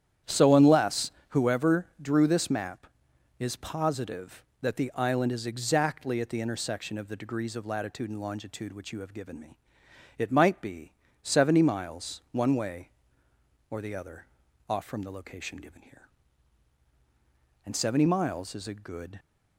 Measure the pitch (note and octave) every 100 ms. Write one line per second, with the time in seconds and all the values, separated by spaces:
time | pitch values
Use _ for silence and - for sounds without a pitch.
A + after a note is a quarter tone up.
0 | _ _ - - C#3 C#3+ D3 D#3 G#2 -
1 | - _ _ D3 B2 B2 D#3+ E3 F3+ -
2 | C#3 D3+ D3+ E3 - B2+ F#2 F2+ - _
3 | _ _ _ _ B2 - - D#3 D#3 C3+
4 | A#2 F#2 F#2 - _ _ B2+ A2+ B2+ -
5 | B2+ B2+ B2 B2 A#2 A#2+ A#2+ D3+ D3+ -
6 | C3+ A#2+ A#2 A#2 A2+ A2+ - G#2+ - G#2+
7 | G2+ G#2 G#2+ A#2 A2+ A#2 G#2+ G#2+ G#2 -
8 | A2+ G#2+ G#2 G#2 G#2 - G#2 G2+ G2 G#2+
9 | F#2+ G#2+ F2+ D#2 D#2 - _ _ _ -
10 | - - A2+ C3+ E3+ - G#2+ E2+ D#2 _
11 | _ _ - D3+ C#3 E3 D#3+ G2 F2 E2
12 | - - _ A#2+ B2 C3 G#2 F2 F2 _
13 | _ _ _ _ _ _ _ A2 G#2 G2
14 | F2 E2 - _ _ _ - G#2 - A2
15 | F#2+ F#2+ - F2+ - - - - - -
16 | _ _ _ _ _ _ _ _ _ _
17 | _ _ _ _ _ _ G2+ - A2+ C3+
18 | D#3 F#3 D3+ E2+ F#2+ G#2 G2+ G#2 G#2 E2+
19 | E2+ G2 _ _ _